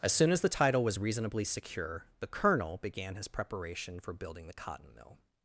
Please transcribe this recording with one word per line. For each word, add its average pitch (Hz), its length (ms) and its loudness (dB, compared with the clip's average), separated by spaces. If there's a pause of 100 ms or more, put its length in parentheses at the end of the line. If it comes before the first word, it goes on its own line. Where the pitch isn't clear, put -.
As - 80 4
soon 160 200 8
as 175 100 4
the - 80 4
title 131 340 4
was 107 160 2
reasonably 107 480 0
secure, 82 600 -4 (140)
the - 80 -6
colonel 110 500 2
began 95 380 -6
his 101 100 -8
preparation 90 720 -6
for 90 160 -10
building 82 340 -10
the 82 60 -14
cotton 69 420 -12
mill. - 240 -20 (260)